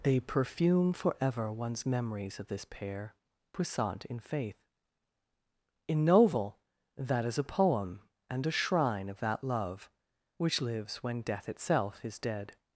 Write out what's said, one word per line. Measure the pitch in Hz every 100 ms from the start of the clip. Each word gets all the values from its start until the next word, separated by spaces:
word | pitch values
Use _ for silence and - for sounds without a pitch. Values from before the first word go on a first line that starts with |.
They | 143 131
perfume | - 131 131 - 170 180 180
forever | 175 185 - 135 117 107
one's | 110 117 117
memories | 131 123 117 107 98 -
of | 98
this | 98
pair, | - - 98 98 104 _ _ _ _
puissant | - 175 - 107 101
in | - 120
faith, | - 151 110 - _ _ _ _ _ _ _ _ _ _ _ _ -
in | 156
novel | 156 190 226 123 101 - _ _ _ -
that | 127 123
is | 117 117
a |
poem | 139 - 190 117 95 95 _ _ _
and | 127 147
a |
shrine | - - 180 135 104 98
of | 98
that | 113 110
love | 135 120 92 95 - _ _ _ _ _
which | 170 -
lives | 123 113 101 -
when | 123 120
death | 113 101 -
itself | - - 156 101 -
is | 117 -
dead. | 120 107 101 - _